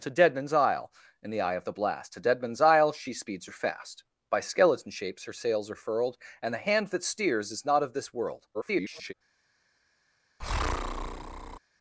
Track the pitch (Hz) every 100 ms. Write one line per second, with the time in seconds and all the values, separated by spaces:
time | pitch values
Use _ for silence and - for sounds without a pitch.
0 | 147 127 170 135 143 151 127 76 - -
1 | - _ 104 107 90 90 - 92 101 71
2 | - 104 117 127 123 117 156 156 151 147
3 | - 117 - 92 - - 104 - - -
4 | _ _ _ 214 - - 185 131 - -
5 | 95 - - - 120 107 104 101 - 110
6 | 123 - - - 117 113 196 214 208 180
7 | - - 196 113 104 107 143 143 139 135
8 | - 120 95 - _ - - 190 98 -
9 | - - _ _ _ _ _ _ _ _
10 | _ _ _ _ - - - - - -
11 | - - - - - - _ _